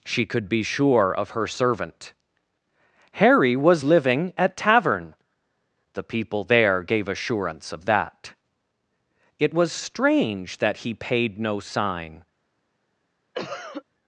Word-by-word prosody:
She 120 - -1
could 110 -6 -5
be 115 -1 0
sure 125 -5 +2
of 100 - -5
her 110 -3 -3
servant. 125 +1 -4 1.0
Harry 125 -1 +5
was 155 +2 +3
living 155 +2 +2
at 185 +1 0
tavern. 105 - +2 0.8
The - - -7
people 105 -2 -5
there 105 -6 +4
gave 105 +2 -2
assurance 95 - -5
of - - -13
that. - - -2 1.0
It 150 +1 0
was 170 0 +1
strange 165 - -1
that - - -1
he 115 - -7
paid 120 -2 -3
no 105 -2 -4
sign. 85 -8 -6
115 Hz, 115 wpm, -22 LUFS, 100-140 Hz, 1.0 s, Harry